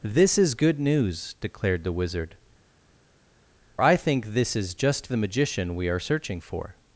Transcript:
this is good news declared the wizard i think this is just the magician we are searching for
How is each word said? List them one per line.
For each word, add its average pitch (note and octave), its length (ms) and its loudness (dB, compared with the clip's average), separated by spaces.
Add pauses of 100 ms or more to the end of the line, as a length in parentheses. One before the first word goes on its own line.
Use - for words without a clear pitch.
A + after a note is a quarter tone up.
this C#3 360 4
is D#3+ 160 4
good D3+ 240 2
news C#3 600 0
declared F#2 420 -2
the F#2 80 -2
wizard E2+ 440 -4 (1500)
i D#3+ 160 6
think A#2 380 -2
this A#2+ 200 0
is F#2+ 200 -4
just - 340 -2
the B2+ 80 -2
magician G2+ 580 -2
we F2 140 -2
are F2+ 100 0
searching A#2+ 400 -4
for - 360 -10 (200)